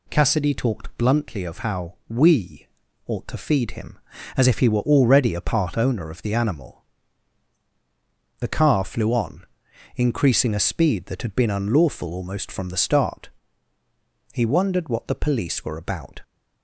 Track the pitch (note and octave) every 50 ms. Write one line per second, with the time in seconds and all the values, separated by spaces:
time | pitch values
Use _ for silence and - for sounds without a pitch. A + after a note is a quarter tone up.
0 | _ - - D#3 D3 - - D3+ C#3+ D3 C#3 - - A#2 G#2+ - - - - -
1 | A#2+ B2 C#3 D3+ D3 - - G#2 F2+ E2+ E2 - - A2+ G2 F2+ F2 F2 - _
2 | _ _ A2+ A#2 D3 F3+ E3 A#2 F2+ F2+ D2+ - - _ _ _ _ _ _ _
3 | _ - A2+ F#2+ - - - - - - D#3 C#3 A#2+ - - - - - - -
4 | _ _ - - - - - - C3 B2+ A2+ - B2+ A#2 G#2 G#2 - C#3+ D3 C#3+
5 | B2+ A#2 C3+ C#3+ C3 A2 E2+ F2 - - - A2 F#2 F2 - A2+ A#2 C3+ B2+ G2
6 | E2 D#2+ D#2+ - - G#2+ G#2 A#2 A#2+ G#2+ F2 C#2+ C2 - - _ _ _ _ _
7 | _ _ _ _ _ _ _ _ _ _ _ _ _ _ _ _ _ _ _ _
8 | _ _ _ _ _ _ _ _ B2 A2+ - - D#3 D3+ A#2+ G2 F#2+ - - A#2
9 | A2 A2 A#2+ A#2+ F#2 - - F2 - _ _ _ _ _ _ - - - - -
10 | B2 A#2+ A2+ - - C#3 B2 - - A#2+ G#2 G#2 - - - - E3 D#3+ A2+ F2+
11 | F2 - F2+ - - G#2+ - - A#2+ G#2+ G2+ G2 G2 G2+ A#2 D3+ F3 D3 - -
12 | - D#2+ E2+ F#2 F2+ F2+ G2 G2+ - - - - F#2 F#2 F2 - - - D3 C#3+
13 | B2 E2+ - - - - _ _ _ _ _ _ _ _ _ _ _ _ _ _
14 | _ _ _ _ _ _ _ B2+ A#2 A2 C3 F3 G3 G3 F3+ F3+ D#3+ D3+ A#2+ A2
15 | _ - C3 - - D3+ C#3+ A#2 F2+ E2 - - - D#2+ D#2 D#2+ D#2+ - F#2+ E2
16 | C2+ - - - - _ _ _ _ _ _ _